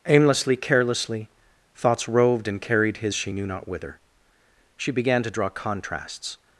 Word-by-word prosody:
Aimlessly, 145 Hz, -3 st, +6 dB
carelessly, 120 Hz, -4 st, +1 dB, 0.5 s
thoughts 120 Hz, -1 st, +1 dB
roved 120 Hz, -1 st, +3 dB
and 100 Hz, -1 st, -4 dB
carried 110 Hz, -2 st, +2 dB
his 105 Hz, -2 st, -3 dB
she 100 Hz, -, -2 dB
knew 100 Hz, 0 st, -5 dB
not 95 Hz, -1 st, -8 dB
whither. -, -, -9 dB, 0.8 s
She 145 Hz, -, -3 dB
began 125 Hz, -1 st, +2 dB
to 115 Hz, -, -5 dB
draw 95 Hz, -, -2 dB
contrasts. 100 Hz, 0 st, -7 dB
115 Hz, 145 wpm, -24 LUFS, 105-125 Hz, 0.8 s, Aimlessly